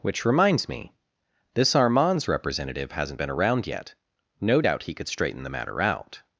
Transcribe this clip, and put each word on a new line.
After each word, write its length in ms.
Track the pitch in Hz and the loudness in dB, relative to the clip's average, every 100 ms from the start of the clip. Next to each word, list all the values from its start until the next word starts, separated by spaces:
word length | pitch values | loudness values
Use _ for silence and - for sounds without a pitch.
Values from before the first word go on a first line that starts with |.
"Which 240 | 101 - | -2 0
reminds 420 | 117 143 202 160 - | 2 4 4 2 -2
me 260 | 123 - _ _ _ _ _ _ | -10 -12 _ _ _ _ _ _
this 220 | 113 127 | 0 4
Armand's 520 | 147 123 120 165 180 - | 4 4 4 4 0 0
representative 640 | 73 - 69 67 65 67 | -2 -2 -4 -6 -6 -6
hasn't 280 | - 71 69 | -4 -4 -4
been 120 | 71 | -4
around 380 | 69 101 123 85 | 0 2 0 -2
yet. 280 | 50 - - _ _ _ _ | -8 -10 -20 _ _ _ _
No 220 | 101 139 | 2 4
doubt 240 | 110 69 | 4 0
he 100 | - | -6
could 140 | 80 82 | -8 -8
straighten 360 | - 78 62 | -2 -2 -2
the 60 | 67 | -8
matter 300 | 65 57 55 | -8 -6 -2
out." 420 | 101 - - - _ | 0 -2 -8 -20 _